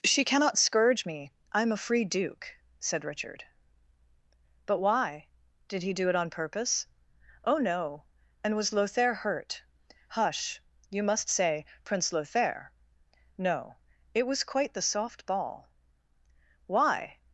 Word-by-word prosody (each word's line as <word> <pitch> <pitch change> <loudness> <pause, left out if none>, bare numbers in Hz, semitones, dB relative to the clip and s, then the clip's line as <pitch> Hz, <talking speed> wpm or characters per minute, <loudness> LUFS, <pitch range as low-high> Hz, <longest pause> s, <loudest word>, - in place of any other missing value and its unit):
"She 280 - +7
cannot 280 +3 +4
scourge 225 0 +6
me 145 -5 -9 0.2
I 210 - +3
am 230 0 +2
a 215 - 0
free 235 +2 +1
Duke," 185 -2 -3 0.2
said - - -1
Richard. - - -8 1.2
"But 200 -2 +1
why? 195 - +1 0.4
Did 190 -2 -5
he 195 +1 -1
do 185 -1 +1
it 180 - +3
on 170 -2 0
purpose?" 175 +10 -1 0.6
"Oh, 295 - +4
no!" 170 - -2 0.4
"And 215 0 +1
was 215 0 +1
Lothaire 210 +4 +3
hurt?" - - -4 0.5
"Hush! 470 0 -1 0.3
you 205 0 -3
must 210 +1 +1
say 155 -5 +2 0.2
Prince 180 -4 0
Lothaire. 160 - -1 0.6
No; - - -2 0.4
it 235 +3 +3
was 270 +1 +1
quite 275 -2 -1
the 195 - -6
soft 210 +5 -1
ball." 190 - -4 1.0
"Why?" - - +2
205 Hz, 135 wpm, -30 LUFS, 175-235 Hz, 1.2 s, She